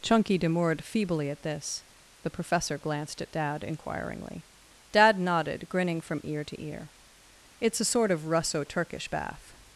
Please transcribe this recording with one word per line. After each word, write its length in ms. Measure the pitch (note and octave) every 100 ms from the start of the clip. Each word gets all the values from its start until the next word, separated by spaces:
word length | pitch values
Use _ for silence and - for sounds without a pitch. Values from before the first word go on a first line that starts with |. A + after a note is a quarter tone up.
Chunky 380 | - A3+ G#3 F#3
demurred 440 | E3 E3 E3+ D3
feebly 460 | - A3+ G3 E3 C#3+
at 140 | D3
this. 400 | D#3+ D3 - - - - - -
The 80 | D#3+
Professor 460 | - E3+ E3+ - F#3+
glanced 440 | D#3 D3 D3+ -
at 120 | -
Dad 320 | E3 D3 D3+
inquiringly. 800 | - D#3 - - - A1 - E3 - - - - -
Dad 260 | G#3 A3 G3
nodded, 480 | F3+ E3+ D3+ - -
grinning 320 | F#3 F3+ E3
from 220 | - D#3
ear 220 | - D3+
to 160 | D3 -
ear. 320 | D3+ D3 D#3 - - - - - - -
"It's 220 | A3+ -
a 40 |
sort 240 | G#3+ A#3+ A3
of 180 | E3+ D#3
Russo 360 | E3 D#3 D#3+
Turkish 460 | C#3+ - E3 - -
bath. 480 | - - - - - -